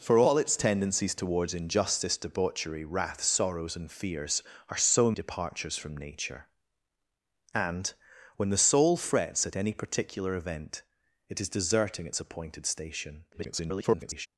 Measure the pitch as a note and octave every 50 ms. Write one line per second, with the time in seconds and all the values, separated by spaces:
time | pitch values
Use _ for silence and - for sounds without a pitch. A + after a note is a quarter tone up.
0 | - - A#2+ A2+ B2 D#3 C#3+ D3+ C3+ - - - - A2 G#2 G2 G2 G2 F#2+ -
1 | G#2 F#2 - - G2 F2+ F2 F2 F2 E2+ - E2+ E2+ E2 - G#2 F#2+ - - -
2 | - F#2+ - - - - - G2 F#2 - - - - D#2+ D#2 D#2 D#2 D2+ E2 F#2+
3 | F2 D2+ - - - - - - G#2 F#2 F2+ E2 E2 E2+ - F2 E2+ D#2+ - -
4 | - F#2+ E2+ D2+ D2 D2 - - - - - - - - - - - - - -
5 | A#2+ A#2 G#2+ G2 - - - - F2 D#2+ - - - D#2 - - - D#2 D2+ D2
6 | C#2+ D2 D2 - - - C2 - - _ _ _ _ _ _ _ _ _ _ _
7 | _ _ _ _ _ _ _ _ _ _ - A2 F#2+ F2 E2+ F2+ G2 - - _
8 | _ - - - - - _ - G#2 G2 G2 G2 - - - C#3+ D3+ E3+ F3 E3
9 | - - - A#2 F2 D#2+ - - - E2+ - F#2+ G2 G#2+ G#2 - - - - -
10 | G#2+ - - G2+ F#2+ F#2+ F#2 F2+ E2 F2+ E2 D2+ D#2 D#2+ - - _ _ _ _
11 | _ _ _ _ _ _ F#2 - G2+ F2 - G#2 F#2 - A2 A2 G#2+ F#2+ - -
12 | E2+ D#2+ - - - _ - E2+ E2 E2 - D#2 - - - - D#2 D#2+ D2+ -
13 | - D2+ D2+ D2+ E2 _ _ - - - - - E2 E2 F#2+ G2 - - A2+ -
14 | - - E2 - - _ _